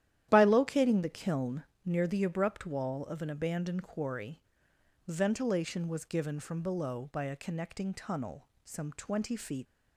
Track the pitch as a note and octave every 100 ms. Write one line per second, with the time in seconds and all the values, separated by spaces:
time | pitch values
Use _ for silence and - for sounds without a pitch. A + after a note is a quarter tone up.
0 | _ _ _ G#3+ G#3 A3+ C4+ C#4+ B3+ G#3
1 | E3 - G3 D3 B2+ C3+ - _ F3+ E3+
2 | F3 G3 F#3+ F#3+ G3+ - F#3 C#3 C3 C3+
3 | - D#3 D#3 D3 E3 F3 F3 F3+ F3+ -
4 | C#3 B2 G#2+ D#3+ _ _ _ _ _ _
5 | - E3 G3 A3 B3+ F3+ E3+ F#3 E3+ D#3+
6 | - E3+ D3+ D3 - E3 F3 F3+ C#3 B2
7 | C3+ D3+ C#3+ C#3 - E3 F3 - F#3+ F#3
8 | - E3 A2 D2 _ _ - - D3+ -
9 | - G#3 G#3 A#3 - C#3 A#2+ _ _